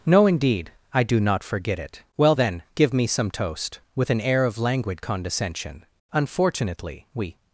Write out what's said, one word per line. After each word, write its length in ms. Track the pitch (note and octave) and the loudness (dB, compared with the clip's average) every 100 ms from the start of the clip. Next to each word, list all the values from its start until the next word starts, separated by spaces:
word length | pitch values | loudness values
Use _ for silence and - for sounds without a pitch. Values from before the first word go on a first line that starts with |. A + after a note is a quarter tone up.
"No 200 | - F#3 | 6 6
indeed, 460 | G#3 E3 C3+ G2+ D#2+ _ _ | 6 4 2 0 -4 _ _
I 100 | C3 | 0
do 160 | A#2 A#2 | 2 2
not 240 | G#2 F#2+ | 2 0
forget 340 | - G2+ F2+ F2 | -2 -6 -4 -6
it. 260 | D2 - _ - | -8 -16 _ 2
Well 160 | D3+ | 4
then, 320 | D3 A#2 F2 - | 4 0 -2 -10
give 180 | - C#3+ | 2 2
me 120 | B2+ | 4
some 240 | A#2+ - G#2 | 0 0 -2
toast," 520 | - F#2+ D#2 - - _ - | -2 -6 -4 -10 -10 _ -4
with 120 | B2+ | 0
an 120 | A#2 | 0
air 240 | B2+ C3 | 0 0
of 120 | B2+ G#2+ | 0 -2
languid 440 | A#2+ C3 G#2+ F2+ | -2 -2 -4 -6
condescension. 840 | - G2 F2 - F#2 - - C#2+ - _ _ | -6 -6 -4 -6 -6 -6 -12 -14 -20 _ _
"Unfortunately, 920 | D#3 C#3+ - F#3 - G#2+ E2+ E2+ - _ | -4 -2 0 -2 0 -6 -6 -10 -14 _
we 220 | B2 F#2 - _ | -8 -8 -10 _